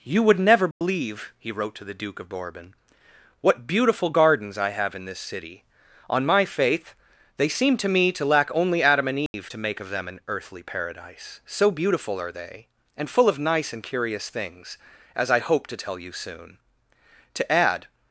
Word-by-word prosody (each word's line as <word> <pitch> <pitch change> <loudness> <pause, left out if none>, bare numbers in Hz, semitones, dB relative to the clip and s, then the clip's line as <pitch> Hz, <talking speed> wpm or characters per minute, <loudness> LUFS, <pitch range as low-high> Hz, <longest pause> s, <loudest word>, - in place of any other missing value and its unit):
"You 195 - +2
would 215 -3 +6
never 200 0 +7
believe," 165 - -4
he 115 - -8
wrote 105 0 -5
to - - -14
the 100 - -9
Duke 100 0 -9
of - - -12
Bourbon, 90 0 -11 0.7
"what 120 0 +3
beautiful 215 - +2
gardens 155 -11 +4
I 100 0 0
have 100 -1 -3
in 95 0 -11
this 95 -1 -10
city; - - -10 0.5
on 130 +1 +1
my 200 +6 +5
faith, - - -1 0.4
they 140 +2 +1
seem 260 - +3
to 195 - -1
me 185 -1 +4
to 150 - -4
lack 145 0 +4
only 170 +1 +1
Adam 140 -2 +5
and 135 +1 -3
Eve 110 -10 -6
to 120 - -12
make 110 -1 -4
of 100 - -11
them 95 -2 -5
an 90 -1 -12
earthly - - -8
paradise, - - -9
so 205 +1 +3
beautiful 170 - -2
are 85 0 -7
they, 100 +6 -14 0.3
and 150 +1 -6
full 250 -2 +5
of 200 - +3
nice 160 -2 0
and 115 -1 -10
curious 120 -5 -4
things, 90 -2 -9 0.4
as - - -1
I - - +6
hope - - 0
to - - -9
tell 95 -2 -7
you 90 +1 -13
soon. - - -11 0.7
To - - -4
add - - +3
135 Hz, 195 wpm, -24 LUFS, -, 0.7 s, never